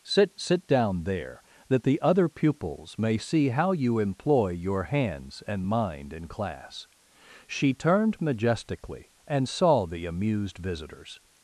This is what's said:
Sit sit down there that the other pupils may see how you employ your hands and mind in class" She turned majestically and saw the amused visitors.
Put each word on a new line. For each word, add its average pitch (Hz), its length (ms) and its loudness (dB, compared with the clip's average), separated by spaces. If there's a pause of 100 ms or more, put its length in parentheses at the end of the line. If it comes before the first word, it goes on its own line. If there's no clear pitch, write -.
Sit - 360 2
sit - 260 -2
down 107 380 2
there 80 400 -6 (240)
that 131 160 2
the 135 180 2
other 180 260 4
pupils 85 720 -2
may 110 220 0
see 147 300 2
how 156 220 0
you 123 280 0
employ 107 500 2
your 90 360 -2
hands 82 600 -4
and 95 220 -4
mind 85 480 -4
in 82 120 -10
class" - 640 -10 (600)
She 139 260 0
turned 208 480 0
majestically 110 920 -4 (160)
and 139 180 0
saw 139 400 2
the 85 200 -8
amused 101 520 -2
visitors. 82 640 -10 (240)